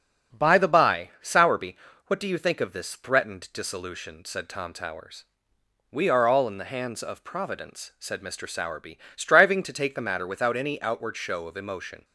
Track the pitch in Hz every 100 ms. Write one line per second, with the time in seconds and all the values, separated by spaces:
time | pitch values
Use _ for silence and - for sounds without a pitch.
0 | _ _ _ 117 151 190 180 165 127 87
1 | 90 _ - 175 170 101 90 - - _
2 | _ 196 202 170 180 165 110 92 - -
3 | - 131 110 95 - - 98 95 90 87
4 | - 80 - 98 85 101 85 85 85 80
5 | - - _ _ _ _ _ _ _ 123
6 | 185 127 117 135 120 98 92 127 127 107
7 | - 101 - 175 180 90 78 - - _
8 | - 95 95 - 92 - 82 78 80 80
9 | - - - 165 185 190 180 135 139 135
10 | 110 92 90 95 120 120 147 143 110 113
11 | 113 - - 90 82 90 101 92 - -
12 | _